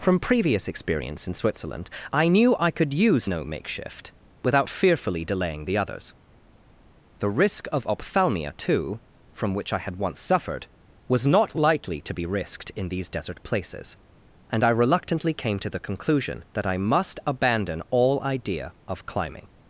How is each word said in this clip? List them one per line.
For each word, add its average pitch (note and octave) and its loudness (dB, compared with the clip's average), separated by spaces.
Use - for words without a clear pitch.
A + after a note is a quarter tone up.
From F#3 4
previous F3 2
experience D#2 -2
in F2+ -2
Switzerland F2 -2
I D#3+ 4
knew A3+ 6
I E3 0
could D3 0
use D#3+ 4
no E2 -2
makeshift - -10
without C3+ 4
fearfully G#2+ 2
delaying E2+ -2
the F#2 0
others. G#1+ -4
The G#2 0
risk D#3 2
of C#3+ -2
ophthalmia G2+ 0
too, G#2+ -2
from G2 -2
which - -4
I G#2 -2
had F2+ -6
once F#2 -4
suffered, - 0
was B2+ 2
not F#3 4
likely D3+ 0
to - -6
be E2+ -4
risked F#2+ -4
in F#2 -4
these F2+ -2
desert - -6
places, - -4
and A2+ 4
I A#2 6
reluctantly D#3 2
came G#2+ -2
to G#2 -6
the F2+ -4
conclusion G#2 -2
that G2+ -4
I F#2 0
must A#2 0
abandon A2 0
all B2+ 4
idea G#2 -4
of - -8
climbing. - -6